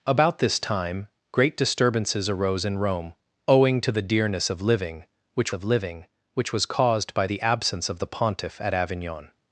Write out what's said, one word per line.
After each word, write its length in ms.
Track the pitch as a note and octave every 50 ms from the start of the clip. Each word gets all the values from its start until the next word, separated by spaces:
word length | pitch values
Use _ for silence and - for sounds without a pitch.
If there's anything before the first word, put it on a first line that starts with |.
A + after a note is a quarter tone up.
| _
About 340 | C3+ C3+ B2+ D3+ E3+ E3 -
this 200 | C3+ A2+ - -
time 480 | - - A2 F#2+ F2+ F2 F2+ F#2+ G2+ - _ _ _ _
great 240 | - B2+ B2+ D#3 -
disturbances 720 | - C#3 - - - B2+ B2 A2+ A2+ G#2 - - G#2+ F#2+ G#2
arose 360 | G2+ F#2 G2 F#2+ F#2+ F#2+ F#2+
in 120 | G2+ G2
Rome, 360 | G2 G2+ G2+ F#2+ F2 E2 E2+ - _ _ _ _ _ _
owing 340 | - C3+ C3+ C3+ C3 C3 B2
to 100 | - -
the 100 | G#2+ A2
dearness 480 | G2 F#2 A2 A2 A2 G#2 F#2+ F2+ - -
of 120 | F#2+ E2
living 440 | G2 A2 A#2 G2+ F#2 E2 D#2+ D#2+ - _ _ _ _ _ _
which 220 | B2+ A#2 -
of 120 | - F2+ F#2+
living 420 | G#2+ A#2+ A#2 F#2+ F2 E2+ E2 F2 _ _ _ _ _ _
which 220 | B2+ A#2+ - -
was 120 | G#2+ -
caused 480 | - - - B2+ A#2+ A2+ A2 G2 - -
by 120 | - G2
the 160 | F#2+ G2+ F#2+
absence 480 | A2 A2+ A#2+ A#2 - - - F2+ - -
of 120 | F#2+ E2+
the 60 | G2
pontiff 540 | - - - A#2 A2 F#2+ - - E2 - -
at 140 | - G2+ F#2
Avignon. 560 | F#2 F2+ F2 F#2 F2+ F2 E2+ D#2+ D#2 D2+ D2+ _ _ _ _